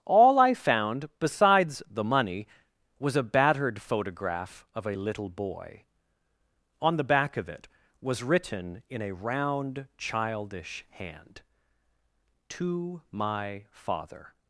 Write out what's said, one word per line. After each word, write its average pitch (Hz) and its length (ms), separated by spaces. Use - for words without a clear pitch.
All 247 340
I 254 160
found 117 540
besides 190 680
the 107 140
money 107 440
was 135 160
a 139 80
battered 135 580
photograph 92 920
of 107 140
a 101 80
little 101 360
boy. 90 540
On 165 140
the 151 80
back 139 320
of 98 140
it - 180
was 123 220
written 98 680
in 120 120
a 101 100
round, 135 760
childish 104 920
hand: 80 520
'To 175 540
my 104 580
father. - 640